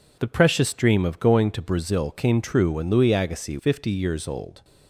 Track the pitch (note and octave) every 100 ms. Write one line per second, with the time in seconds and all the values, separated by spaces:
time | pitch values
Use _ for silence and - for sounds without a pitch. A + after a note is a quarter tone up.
0 | _ _ B2 - E3+ - C3 - A#2+ G#2
1 | F2 - A#2+ A2+ G#2+ - E2 F2+ E2 G2
2 | D2+ - B2 A#2 - B2+ F2+ D#2 E2+ A2+
3 | B2+ G2+ F2+ E2+ - C#2+ C#3+ C#3 A2+ F#2+
4 | F#2 D#2+ D#2+ C2+ G1+ F2 _ _